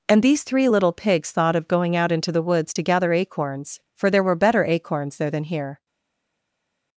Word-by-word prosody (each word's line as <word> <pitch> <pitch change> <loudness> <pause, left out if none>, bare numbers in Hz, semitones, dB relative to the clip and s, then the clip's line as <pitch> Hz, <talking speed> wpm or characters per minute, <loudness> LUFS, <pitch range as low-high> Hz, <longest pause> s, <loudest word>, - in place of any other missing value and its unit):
And 215 +1 +5
these 290 +4 +4
three 265 0 +1
little 200 -6 +3
pigs 175 -4 -1
thought 165 0 +1
of 165 -1 -3
going 175 -1 0
out 170 0 +1
into 165 +1 -1
the 165 -1 0
woods 165 -2 -1
to 180 - -4
gather 180 0 +1
acorns, 150 -5 -4
for 200 - 0
there 195 -1 +3
were 180 -1 +1
better 210 +6 +3
acorns 155 -4 -4
there 155 -2 -3
than 150 0 -4
here. 145 -4 -7
170 Hz, 200 wpm, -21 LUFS, 160-190 Hz, -, And